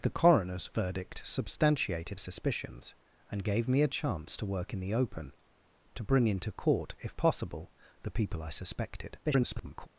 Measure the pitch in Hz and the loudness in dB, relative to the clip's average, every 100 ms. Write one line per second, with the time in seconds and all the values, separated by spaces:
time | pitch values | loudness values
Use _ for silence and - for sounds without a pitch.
0 | - - 175 131 90 92 - - 92 90 | -2 6 6 6 4 2 2 2 -2 -4
1 | 92 - - - 110 - 151 147 - 85 | -6 -2 2 2 4 4 4 2 0 -4
2 | 82 95 - - 143 - - 80 - - | -4 -2 0 0 0 -4 -8 -10 -12 -14
3 | _ _ _ 101 98 104 117 131 147 - | _ _ _ -6 -2 -2 2 2 2 0
4 | 143 85 76 - 101 95 87 95 92 110 | -4 -4 -4 -4 -2 -4 -4 -6 -2 0
5 | 131 - 73 - _ _ _ _ _ - | 0 -4 -10 -16 _ _ _ _ _ -10
6 | 101 135 117 95 107 - - 107 80 - | 2 4 4 0 -4 -2 0 0 -2 -8
7 | - - 165 - 87 80 82 _ - _ | -8 0 2 2 -2 -8 -12 _ -20 _
8 | - - 104 80 80 - 95 - 117 - | -4 0 0 -2 -2 0 0 -2 -6 -8
9 | - - - 135 120 - 71 - - | -12 -6 0 2 0 -2 -8 -14 -16